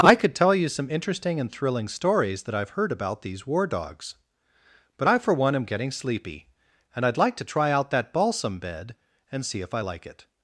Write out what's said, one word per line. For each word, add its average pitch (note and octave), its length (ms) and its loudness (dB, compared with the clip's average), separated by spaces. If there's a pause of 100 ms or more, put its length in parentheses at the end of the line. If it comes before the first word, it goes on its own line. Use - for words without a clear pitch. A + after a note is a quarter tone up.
I G#3+ 120 10
could G#3 180 2
tell F#3 220 6
you F3 120 2
some C#3 220 -4
interesting E3+ 540 -2
and A#2 100 -4
thrilling B2 380 -2
stories C3+ 540 0
that G#2+ 120 -4
I've G2+ 240 -4
heard G#3 140 0
about F#2+ 280 -4
these F#2+ 240 -10
war E3+ 220 0
dogs, D#2 480 -8 (800)
but D3 140 2
I A#3 100 4
for A3+ 160 2
one C3+ 220 2
am C3 100 -2
getting A2+ 260 -4
sleepy G2+ 600 -8 (440)
and B2 80 -2
I'd A#2+ 140 2
like A#3 200 2
to - 80 -8
try D3 260 0
out C#3 180 0
that B2 240 0
balsam D#3+ 460 0
bed F2 360 -10 (360)
and C3+ 120 -6
see G#2+ 180 -6
if F2+ 120 -8
I A#2 80 -2
like F#2 260 -6
it." - 200 -18 (180)